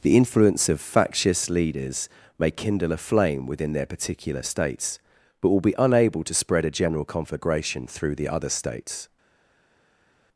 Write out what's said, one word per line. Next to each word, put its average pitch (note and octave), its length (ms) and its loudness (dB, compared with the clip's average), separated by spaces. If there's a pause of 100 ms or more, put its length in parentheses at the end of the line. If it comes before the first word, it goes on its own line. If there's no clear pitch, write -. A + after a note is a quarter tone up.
The F2 160 6
influence A2+ 500 4
of D#2 140 0
factious - 640 0
leaders C#2+ 600 -4 (300)
may D#2+ 100 2
kindle F2+ 420 -2
a D#2+ 60 -2
flame D#2+ 480 0
within D2 280 -4
their C#2+ 120 -2
particular - 560 -8
States, - 560 -4 (440)
but F#2 80 4
will F#2+ 120 4
be G2 160 2
unable A#2 460 4
to E2 100 -6
spread E2 320 0
a D#2+ 60 -2
general D#2+ 340 0
conflagration D#2 800 -4
through D2 300 -4
the D2 120 -4
other C#2+ 220 -4
States. - 600 -8 (1200)